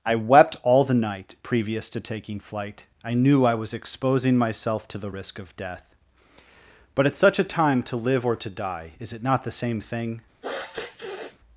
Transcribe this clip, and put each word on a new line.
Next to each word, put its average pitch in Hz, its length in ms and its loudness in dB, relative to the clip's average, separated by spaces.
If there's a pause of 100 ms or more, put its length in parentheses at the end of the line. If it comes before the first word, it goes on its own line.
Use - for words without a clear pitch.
I 113 100 2
wept 127 480 6
all 127 200 6
the 127 120 2
night, 104 480 -2
previous 110 460 -2
to 117 100 -6
taking 104 400 -8
flight; 104 480 -10 (180)
I 117 120 -4
knew 131 300 6
I 117 80 4
was 110 200 -4
exposing 131 640 0
myself 113 500 -2
to - 100 -12
the 101 140 -10
risk 95 300 -12
of 92 180 -16
death. 90 280 -12 (1080)
But 139 120 2
at 143 100 0
such 196 220 6
a 190 120 -2
time, 143 340 2
to - 120 -6
live 120 300 0
or 117 100 0
to 110 140 -8
die 87 480 -8
is 113 140 -8
it 110 100 -10
not 131 220 0
the 113 80 -4
same 117 280 -2
thing? 117 400 -8 (1400)